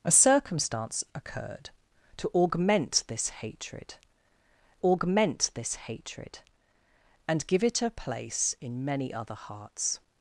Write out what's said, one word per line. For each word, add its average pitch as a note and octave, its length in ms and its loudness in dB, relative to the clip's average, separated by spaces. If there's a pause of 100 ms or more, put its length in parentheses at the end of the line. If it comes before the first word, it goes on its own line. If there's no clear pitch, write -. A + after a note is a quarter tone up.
A E3+ 80 2
circumstance - 920 4 (100)
occurred - 560 -10 (480)
to - 120 -4
augment F3 760 4
this - 220 -4
hatred - 680 -10 (840)
augment F#3 760 2
this - 220 -8
hatred, - 640 -12 (880)
and D#3+ 180 0
give F#3 160 2
it A#3+ 220 0
a A#3 80 0
place - 680 -6
in B2 240 -6
many C#3 300 -2
other A2 220 -8
hearts. - 640 -8 (200)